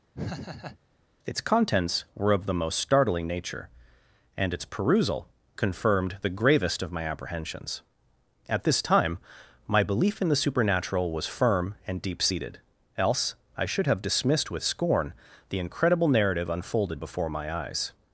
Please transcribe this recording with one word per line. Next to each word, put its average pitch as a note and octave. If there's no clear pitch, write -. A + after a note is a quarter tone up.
Its -
contents G#2
were G#2
of G2
the F#2+
most E2
startling G2
nature, -
and F2+
its -
perusal G#2+
confirmed F#2+
the G2
gravest G2+
of E2+
my E2
apprehensions. D#2+
At G#2+
this -
time, G2
my G#2
belief A2+
in F3
the D3
supernatural F#2
was D#2
firm G2+
and F#2
deep F2+
seated, D2+
else G#2+
I -
should F#3
have G#2
dismissed C3
with E2
scorn G2
the F#2+
incredible E3+
narrative F#2+
unfolded E2+
before D#2+
my D2+
eyes. -